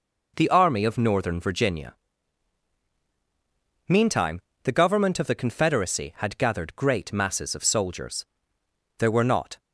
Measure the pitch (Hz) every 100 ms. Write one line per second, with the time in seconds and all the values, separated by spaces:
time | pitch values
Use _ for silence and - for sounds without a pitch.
0 | _ _ _ - 160 175 180 110 110 117
1 | 113 98 92 85 101 90 110 80 64 _
2 | _ _ _ _ _ _ _ _ _ _
3 | _ _ _ _ _ _ _ _ - 190
4 | 226 120 82 87 _ _ - 127 175 208
5 | 196 180 147 120 120 - 160 135 92 -
6 | 73 - 104 - 123 107 80 - 139 117
7 | - 101 95 - 71 - - 113 92 80
8 | 60 - - _ _ _ _ _ _ _
9 | 113 113 120 107 - - _